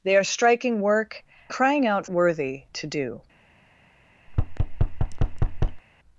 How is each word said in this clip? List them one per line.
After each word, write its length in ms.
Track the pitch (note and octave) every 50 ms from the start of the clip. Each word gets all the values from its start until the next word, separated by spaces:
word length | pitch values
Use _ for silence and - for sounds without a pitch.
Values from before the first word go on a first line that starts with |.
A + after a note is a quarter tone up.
| _
They 120 | F#3+ F#3+
are 80 | G3 F#3+
striking 580 | - - - A#3+ A#3 A#3+ A#3+ B3+ B3 A#3 G#3
work 420 | G3 G3+ G#3 A3 A3 _ - - _ _ _ _ _ -
crying 380 | - - B3+ C4+ C#4+ D4 C4
out 180 | A3 G3+ G3 G3 G3
worthy 540 | F#3 F3 F3 F3 E3 D#3+ C#3+ C3 C3 C3+ - _ -
to 120 | - -
do. 360 | D3+ D#3 D3+ C3+ A#2+ A2 - - _ _ _ _ _ _ _ _ _ _ _ _ _ _ _ _ _ _ _ _ - - - - - - - - - - - - - - - - - - - - - - - - - - - - - - - _ _ _ _ _ _ _